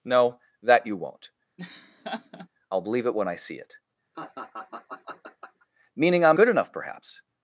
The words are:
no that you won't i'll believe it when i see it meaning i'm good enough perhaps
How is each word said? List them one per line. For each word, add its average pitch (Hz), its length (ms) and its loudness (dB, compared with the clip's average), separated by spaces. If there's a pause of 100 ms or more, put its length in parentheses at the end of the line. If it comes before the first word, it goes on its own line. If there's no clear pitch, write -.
no 123 360 2 (240)
that 120 240 4
you 104 100 -6
won't 80 320 -12 (1400)
i'll 95 100 -2
believe 113 260 -2
it 117 80 -2
when 101 140 -2
i 87 60 -6
see 71 240 -10
it - 180 -20 (2250)
meaning 175 280 2
i'm 160 140 6
good 214 120 6
enough 147 240 0
perhaps - 500 -14 (200)